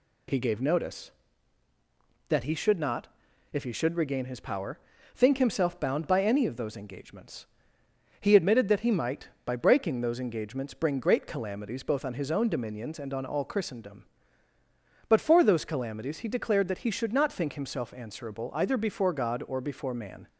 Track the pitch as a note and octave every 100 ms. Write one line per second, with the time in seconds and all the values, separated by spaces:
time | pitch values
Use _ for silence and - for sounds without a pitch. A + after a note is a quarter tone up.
0 | _ _ - C3+ A#2+ G#2+ C3+ E3+ E2+ -
1 | - _ _ _ _ _ _ _ _ _
2 | _ _ _ D3 C3 D#3+ - F#3+ C#3+ A#2+
3 | - _ _ _ _ C#3+ B2+ A2+ E3 E3+
4 | C#3+ C3+ B2+ B2+ - G2+ G2+ D#3 _ _
5 | - - C4 C4+ B3 - F3 - C3+ C#3
6 | D#3 F#3+ G3+ C4 G#3 A#2 A2 G#2+ G2+ F#2+
7 | - G2 - - - _ _ _ _ _
8 | _ _ G3+ G3+ E3 A3+ G3 G#3 A#3+ F#3+
9 | B2 D3+ - _ - B2 F3 C#4 F3+ B2+
10 | A#2+ A#2+ B2+ A2+ G#2+ C3 C#3 - D#3+ C#3
11 | D#3+ A3 - D3 A2 G2+ G#2+ B2+ - C#3
12 | C3+ A#2+ C3+ E3+ A#3 D#3+ A2 G#2+ B2 D#3
13 | C#3 C3+ C3+ D3 C3+ G#3 - A#2+ G#2 G2
14 | - _ _ _ _ _ _ _ _ _
15 | _ A3 - E4+ A#3+ E3+ - D3 A#2+ G#2+
16 | B2 - A3 G#3 - G3+ F#3 F#3 A#3 -
17 | A3 B3 D4 - D#3 D3 C3+ C#3 A#2+ B2+
18 | A2+ - A#2 G#2+ B2 D3+ G3 B3+ G#3+ -
19 | F#3+ C#3+ A#2+ A#2+ D3+ C3 C3+ C3 C3+ A#2+
20 | G2+ G2 F#2